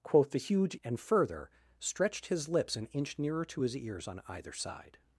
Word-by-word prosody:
quoth 145 Hz, -2 st, +7 dB
the 135 Hz, -, +1 dB
huge 190 Hz, +3 st, +2 dB
And 120 Hz, 0 st, -3 dB
further -, -, +2 dB, 0.3 s
stretched 190 Hz, -, 0 dB
his 160 Hz, -5 st, -1 dB
lips 170 Hz, -, +2 dB
an 110 Hz, -1 st, -6 dB
inch 145 Hz, +3 st, -4 dB
nearer 155 Hz, +3 st, 0 dB
to 160 Hz, -4 st, -4 dB
his 125 Hz, +1 st, +1 dB
ears 105 Hz, -, -7 dB
on -, -, -9 dB
either -, -, -10 dB
side. -, -, -7 dB
145 Hz, 195 wpm, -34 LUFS, 120-165 Hz, 0.3 s, quoth